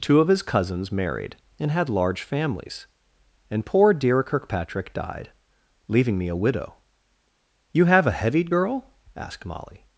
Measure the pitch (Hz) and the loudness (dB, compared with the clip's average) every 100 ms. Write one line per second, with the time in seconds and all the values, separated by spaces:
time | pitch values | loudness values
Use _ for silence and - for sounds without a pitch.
0 | - 147 160 190 - 110 92 90 98 98 | 4 4 6 2 2 -2 0 -4 -4 -2
1 | 90 58 50 - _ _ 151 165 156 101 | -2 -4 -8 -14 _ _ -4 -2 0 0
2 | 90 95 - 143 156 98 - - - _ | 0 -2 -6 -4 -2 -4 -10 -16 -18 _
3 | _ _ _ _ _ 107 - 190 208 165 | _ _ _ _ _ -4 0 4 4 4
4 | 127 127 - 143 - 92 85 98 92 - | 2 2 0 -4 -2 -4 -4 -6 -6 -8
5 | 92 87 - _ _ _ _ _ - 110 | -8 -10 -14 _ _ _ _ _ 0 2
6 | 123 95 90 87 110 113 - - _ _ | 2 0 -2 0 -2 -2 -8 -16 _ _
7 | _ _ _ _ _ _ _ 160 175 185 | _ _ _ _ _ _ _ 2 6 6
8 | 147 - 107 151 175 175 190 262 - _ | 4 0 0 0 0 -2 -2 -4 -10 _
9 | - - - - - 82 - - _ | -20 -16 -14 -14 -12 -12 -14 -20 _